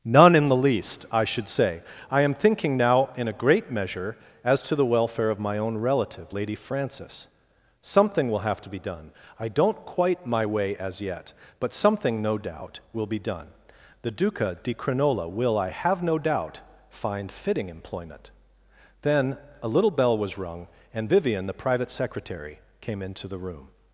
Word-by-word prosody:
"None 155 +9 +10
in 145 -2 +6
the 130 - +6
least, 125 -7 +1
I - - +3
should - - -3
say. - - +1 0.3
I 140 +1 +4
am 145 0 +3
thinking 205 -5 +3
now 125 +2 +5
in 120 -2 -3
a 110 - -2
great 200 - +3
measure 100 -1 -5 0.3
as 130 +1 +3
to 130 +4 -1
the 140 -2 +3
welfare 115 -2 +1
of 110 -1 -2
my 105 0 -3
own 110 +1 -2
relative, 125 -3 -2
Lady 105 +2 -4
Frances. 135 +3 -7 0.5
Something 200 - +3
will 105 -2 0
have 105 -1 -3
to - - -16
be 100 0 -9
done. 80 -4 -10 0.3
I 115 0 -4
don't 200 - +1
quite 180 0 0
my 115 -2 0
way 105 -1 -1
as 95 +1 -8
yet; 100 -2 -8 0.3
but - - -3
something, 205 - +2
no 110 0 0
doubt, 105 - -11
will 110 -1 -4
be 110 0 -4
done. 95 -7 -7 0.5
The 120 - -3
Duca 110 - -1
di 120 - -2
Crinola 130 - 0
will, 115 +4 0
I 95 - -1
have 175 - -1
no 165 -2 +1
doubt, 155 -1 -2 0.3
find 100 -1 -6
fitting 200 - -3
employment." 85 -2 -13 0.7
Then 140 -2 +1 0.2
a 115 - -5
little 205 - +4
bell 120 - +3
was 100 -2 -4
rung, 85 -2 -10 0.2
and 110 -1 -5
Vivian, 110 - +2
the 95 - -8
private 125 -2 0
secretary, 75 0 -7 0.2
came 110 -4 -7
into 95 +1 -9
the 95 -1 -9
room. 90 -7 -11
115 Hz, 180 wpm, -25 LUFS, 100-140 Hz, 0.7 s, None